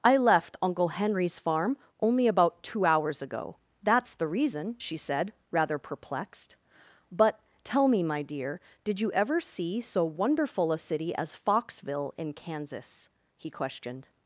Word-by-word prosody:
"I 245 Hz, +4 st, +9 dB
left 225 Hz, -10 st, +5 dB
Uncle 180 Hz, -1 st, +2 dB
Henry's 185 Hz, -1 st, 0 dB
farm 165 Hz, -, 0 dB, 0.2 s
only 240 Hz, +3 st, +4 dB
about 175 Hz, -6 st, +4 dB
two 205 Hz, -5 st, -1 dB
hours 155 Hz, -3 st, +3 dB
ago; 135 Hz, -1 st, -8 dB, 0.3 s
that's 240 Hz, +3 st, +4 dB
the 165 Hz, -, -1 dB
reason," 225 Hz, -, -1 dB
she 160 Hz, -, -4 dB
said, 160 Hz, +6 st, -2 dB, 0.2 s
rather 155 Hz, -2 st, +2 dB
perplexed. 140 Hz, -, -9 dB, 0.6 s
"But, 215 Hz, +3 st, +4 dB, 0.2 s
tell 275 Hz, +1 st, +4 dB
me, 220 Hz, -8 st, +4 dB
my 150 Hz, -2 st, -1 dB
dear, 145 Hz, +2 st, -6 dB, 0.2 s
did 210 Hz, -1 st, -1 dB
you 220 Hz, -, +1 dB
ever 295 Hz, -, +2 dB
see 185 Hz, -, -2 dB
so 195 Hz, -8 st, 0 dB
wonderful 190 Hz, -, +1 dB
a 160 Hz, -, +1 dB
city 160 Hz, 0 st, -3 dB
as 155 Hz, -, -4 dB
Foxville 145 Hz, -, -1 dB
in 155 Hz, -2 st, -5 dB
Kansas?" 150 Hz, -1 st, -7 dB, 0.3 s
he 160 Hz, -, -10 dB
questioned. 130 Hz, -2 st, -7 dB
175 Hz, 150 wpm, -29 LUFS, 155-220 Hz, 0.6 s, I